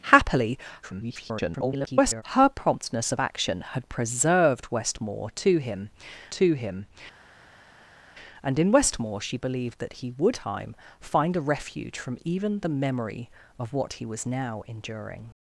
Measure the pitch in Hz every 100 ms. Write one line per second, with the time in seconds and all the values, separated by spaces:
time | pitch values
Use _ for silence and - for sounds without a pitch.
0 | - 277 - 139 110 135 - - - 92
1 | 117 - - 110 85 82 127 139 139 185
2 | 269 110 - 254 269 - - 131 - 117
3 | - 131 135 - - 90 - 131 - -
4 | 117 123 151 180 160 123 - 117 - -
5 | 107 104 104 - 196 170 120 98 104 -
6 | - - - - 180 143 110 92 - -
7 | - - - - - - - - - -
8 | - - - - 135 135 185 262 - -
9 | 110 101 - 123 131 127 120 - 117 -
10 | 123 123 190 - - 98 104 - - -
11 | - 160 156 180 143 143 - - - -
12 | - 120 170 185 208 208 175 139 139 127
13 | 110 101 - - - - 117 139 - -
14 | 117 110 120 127 127 110 - 110 110 110
15 | 104 87 113 - _